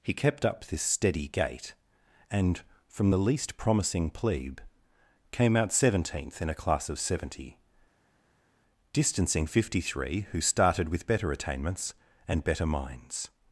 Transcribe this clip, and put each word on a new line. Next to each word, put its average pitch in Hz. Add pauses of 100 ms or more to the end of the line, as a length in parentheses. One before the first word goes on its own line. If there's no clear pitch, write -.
He 95
kept -
up -
this -
steady 76
gait, - (560)
and, 92 (260)
from 101
the 95
least 117
promising 92
"plebe," 67 (720)
came 117
out 110
seventeenth 90
in 80
a -
class 78
of 76
seventy, - (1400)
distancing 87
fifty 101
three 76
who 82
started 90
with 82
better 101
attainments 71 (340)
and 82
better 82
minds. 65 (220)